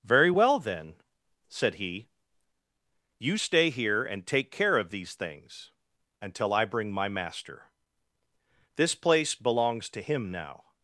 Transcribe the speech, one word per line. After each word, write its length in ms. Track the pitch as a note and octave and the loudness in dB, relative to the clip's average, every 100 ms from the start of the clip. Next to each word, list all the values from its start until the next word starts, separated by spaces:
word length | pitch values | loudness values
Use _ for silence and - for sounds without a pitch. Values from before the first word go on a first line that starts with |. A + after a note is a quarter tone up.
"Very 280 | - B2+ E3+ | 4 6 6
well, 300 | F3+ A#3+ C#4 | 6 4 4
then," 360 | A#2 F2 D#2 E2 _ _ _ _ _ | -2 -6 -10 -18 _ _ _ _ _
said 280 | - A#2 F2+ | -2 -2 0
he, 320 | F#2+ F2+ A#2 _ _ _ _ _ _ _ _ _ _ _ | -8 -8 -14 _ _ _ _ _ _ _ _ _ _ _
"you 200 | B2 G#3 | -2 -2
stay 340 | - E3+ E3 | 2 2 2
here 340 | B2+ A2 G#2 | 0 0 0
and 220 | B2 G2 - | -2 -8 -2
take 260 | C3+ - | -2 -2
care 260 | - G3+ C#3+ | -2 2 2
of 120 | F2+ | 0
these 260 | G2+ F2 - | -8 -12 -10
things 560 | F2 D2 - - - _ _ _ _ _ | -10 -10 -18 -20 -20 _ _ _ _ _
until 320 | G2+ - G#2+ | -14 -4 0
I 120 | G2+ A2 | 2 0
bring 260 | A#2 G#2+ | -2 -4
my 160 | G2 G2+ | -4 -4
master. 640 | G2 F2 - - - - _ _ _ _ _ _ _ _ _ _ - | -4 -6 -10 -16 -20 -20 _ _ _ _ _ _ _ _ _ _ 0
This 180 | E3 | 0
place 400 | - E3+ D#3+ D3+ | 2 4 4 2
belongs 560 | - B2 A#2+ A#2 A#2 - | 0 0 2 0 -2 -8
to 120 | G#2+ | -10
him 320 | F#2+ D3 G2+ | -4 -4 -2
now." 340 | F2+ D2+ - _ _ | -8 -10 -14 _ _